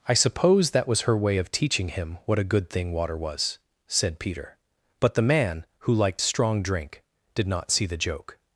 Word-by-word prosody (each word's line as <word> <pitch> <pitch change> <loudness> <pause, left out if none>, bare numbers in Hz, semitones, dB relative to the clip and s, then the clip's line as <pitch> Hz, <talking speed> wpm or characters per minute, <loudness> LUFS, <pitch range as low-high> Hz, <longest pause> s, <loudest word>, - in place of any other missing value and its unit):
'I 125 - +3
suppose 175 - +5
that 130 0 +1
was 115 -3 +2
her 115 -2 +2
way 105 -2 +1
of 95 -2 -2
teaching 120 -11 0
him 85 -1 -8
what 105 0 0
a 105 - +1
good 95 -2 -1
thing 90 -1 -4
water 85 -1 -3
was,' 80 -2 -3 0.3
said 80 - 0
Peter; - - -8 0.4
but - - +3
the 120 - +3
man, 115 - +2
who 120 - +1
liked 100 -5 +1
strong 110 -7 +1
drink, 90 -6 -5 0.3
did - - -1
not - - -4
see 105 - +4
the 85 -1 -7
joke. 80 - -5
100 Hz, 205 wpm, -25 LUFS, 85-120 Hz, 0.4 s, suppose